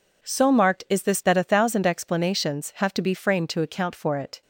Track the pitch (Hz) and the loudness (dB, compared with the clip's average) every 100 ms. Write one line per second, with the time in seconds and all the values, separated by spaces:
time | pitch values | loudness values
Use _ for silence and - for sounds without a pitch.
0 | _ _ - - 269 254 190 185 - 196 | _ _ -12 0 4 6 4 2 -2 -2
1 | - 190 - 180 175 202 233 220 180 170 | 0 0 2 2 2 2 2 2 0 -2
2 | - 170 175 196 156 147 - - 190 - | -4 -2 0 -2 -4 -6 -10 -6 -4 -2
3 | 185 185 - 190 160 175 156 - 180 - | -2 -2 -2 -2 -2 -4 -4 -4 -6 -4
4 | 160 143 131 - | -4 -4 -6 -14